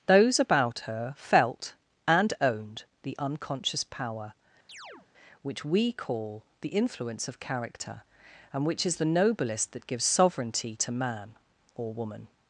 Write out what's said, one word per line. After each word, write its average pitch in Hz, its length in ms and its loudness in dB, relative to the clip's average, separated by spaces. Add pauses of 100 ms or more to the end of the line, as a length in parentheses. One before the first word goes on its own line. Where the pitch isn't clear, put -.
Those 214 320 8
about 139 400 4
her 117 360 -6
felt - 600 2 (320)
and 185 340 4
owned 110 440 -2 (180)
the 135 160 -6
unconscious 143 640 -4
power, 110 500 -8 (1080)
which 135 220 -8
we 208 260 2
call 110 520 -6 (180)
the 156 80 -6
influence 131 600 -2
of 135 120 -10
character, 117 640 -8 (500)
and 143 140 0
which - 180 -2
is 170 120 -2
the 160 80 0
noblest 160 680 0
that - 140 -12
gives 120 180 -4
sovereignty 120 720 2
to - 140 -4
man 117 420 -4 (420)
or 113 180 -6
woman. 110 380 -8 (180)